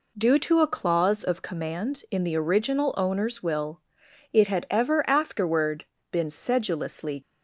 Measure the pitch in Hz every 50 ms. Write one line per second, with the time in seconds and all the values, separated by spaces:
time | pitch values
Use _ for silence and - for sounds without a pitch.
0 | _ _ _ 208 208 240 269 294 - - 339 330 320 302 - - - 180 170 170
1 | 175 196 214 208 - - 170 - - - 185 165 165 156 160 170 208 262 285 -
2 | - _ - 185 180 175 160 160 156 160 185 214 220 269 269 277 285 294 - -
3 | 190 185 190 196 208 233 - - - 170 156 151 151 151 165 _ _ _ _ _
4 | _ _ - - _ _ - 220 208 - 202 175 - _ - 220 247 269 311 311
5 | - - 269 294 311 - - - 185 160 165 160 156 151 151 156 - _ _ _
6 | _ _ - 170 165 151 - - - - 247 254 214 190 170 147 143 131 - -
7 | - 151 143 143 - _ _ _